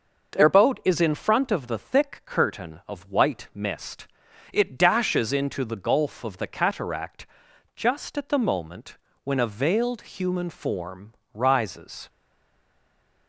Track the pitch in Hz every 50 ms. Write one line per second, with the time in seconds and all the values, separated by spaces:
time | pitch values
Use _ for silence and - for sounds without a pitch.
0 | _ _ _ _ _ _ - 147 151 151 - 196 214 277 233 - _ 185 175 156
1 | 175 156 151 - - - 214 254 277 - 208 151 127 113 117 104 - _ - 269
2 | 294 - - - _ - - 175 147 107 - - 90 82 80 80 _ - 104 90
3 | 90 95 98 107 127 151 - - - - _ 104 104 101 82 - - - - -
4 | - _ _ _ _ _ - - - - - - 202 - 131 120 180 175 202 233
5 | 226 - - 143 113 107 135 139 139 139 - - 131 110 117 98 - 113 127 151
6 | 156 131 - - - 110 92 - 117 - - - 170 196 196 - 110 90 80 80
7 | 82 - _ - - _ - - _ _ _ _ _ _ _ - - 233 277 294
8 | - - - 294 277 _ 294 269 233 160 101 90 80 80 85 104 - - - _
9 | _ _ _ _ _ 135 139 135 123 110 101 104 131 160 190 226 240 240 247 220
10 | - - - - 185 180 180 180 175 175 - - - 139 107 92 85 87 95 92
11 | 101 113 _ _ _ _ _ 104 120 131 135 127 110 98 - 82 80 - - -
12 | - - _ _ _ _ _ _ _ _ _ _ _ _ _ _ _ _ _ _
13 | _ _ _ _ _